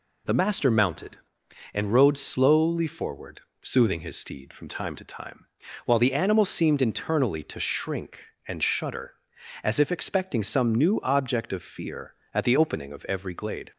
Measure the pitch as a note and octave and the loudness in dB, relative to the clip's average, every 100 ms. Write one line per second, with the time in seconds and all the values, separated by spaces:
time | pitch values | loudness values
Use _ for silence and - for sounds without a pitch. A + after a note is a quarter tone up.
0 | _ _ - A#2 G3 G3 C3+ A2+ G2 D#2 | _ _ -2 0 0 0 2 4 2 -2
1 | - - _ _ _ - - G#2 G#2 A#2 | -14 -18 _ _ _ -20 -8 -4 2 6
2 | C#3+ D3 - - C3 D#3 E3 E3+ E3 - | 6 4 -2 2 4 4 2 0 -4 -4
3 | D#2+ C#2+ C#2+ D2+ _ _ - B2+ A2+ E2 | -6 -6 -14 -16 _ _ 0 2 4 2
4 | D#2+ - - C#2 C2+ - D#2 - F#2 D2+ | -4 -4 -4 -10 -12 -14 -10 -6 -6 -6
5 | - - - - _ _ - - - A#2 | -12 -12 -14 -14 _ _ -18 -10 2 4
6 | B2 C3+ F#3+ G#3+ G3+ - D#3+ D3 A#2 - | 4 2 2 4 2 2 2 4 2 0
7 | - D#3+ A#2+ D#2+ - G#2+ - - - C3+ | -2 0 2 -2 -6 -6 -6 -4 -4 -6
8 | D2 - - _ - F2 - - D3+ B1+ | -8 -16 -20 _ -10 -4 -2 -2 -4 -6
9 | C2 _ _ _ - - A2 G#2+ C#3+ - | -12 _ _ _ -18 -4 -2 2 2 0
10 | - F#3 F#3 A#2 G2 C#3 A#2+ A2+ D#3+ A3 | 0 -2 0 -2 0 2 2 4 4 2
11 | B2+ C#3 C3 A#2+ - F#2 - - F2 C#2 | 0 0 0 -4 -2 -8 -8 -10 -8 -8
12 | C2+ _ _ G#2+ A2 C3+ D#3+ E2 C#2 C#2+ | -12 _ _ 0 2 2 2 0 -6 -10
13 | - G2 F#2 F2 G#2+ E2+ C#2 | -6 -6 -4 -8 -6 -8 -10